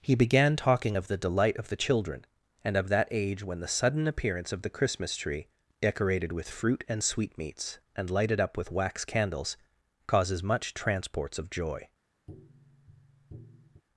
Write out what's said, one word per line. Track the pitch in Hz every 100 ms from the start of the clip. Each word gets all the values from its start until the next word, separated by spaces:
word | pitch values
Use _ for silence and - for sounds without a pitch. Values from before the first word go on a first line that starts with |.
He | -
began | 127 120 131 143
talking | 151 135 123 113 101
of | 92
the | 98
delight | 92 92 110
of | - -
the |
children, | 104 - 120 87 67 - _ _ _
and | 104 98
of | 95
that | 101 -
age | 113 98 98
when | 98 87
the | 85
sudden | - 123 147 156
appearance | - 110 87 90
of | 95
the | 101
Christmas | - 135 - 85
tree, | - - 73 - _ _ _
decorated | 107 - 98 92 85
with | 85 -
fruit | - 113 127 -
and | 110
sweetmeats, | - - 110 - 78 - - - _
and | - 92
lighted | 95 110 107
up | 92 -
with | 85
wax | 90 95 -
candles, | - 113 104 78 71 - _ _ _ _
causes | - 104 92 90
much | 98 113 -
transports | - - 98 - - 71 -
of | 85
joy. | - 82 69 - _ _ _ - - - - _ _ - - _ _ _ - - - _ - _